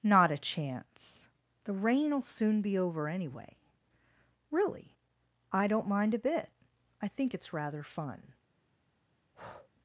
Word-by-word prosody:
Not 190 -6 +9
a 145 - 0
chance. 130 - -6 0.4
The 205 - -4
rain'll 260 +8 +3
soon 215 -3 +1
be 200 -2 0
over, 165 -5 0
anyway. 155 -4 -7 1.0
Really, 390 +6 0 0.6
I 195 +2 +4
don't 215 0 +1
mind 205 +2 +3
a - - +2
bit. 270 +8 -1 0.5
I 210 - -2
think 260 +1 -2
it's 185 -1 -9
rather 150 -1 -4
fun." 145 -4 -10
195 Hz, 120 wpm, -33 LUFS, 155-220 Hz, 1.0 s, Not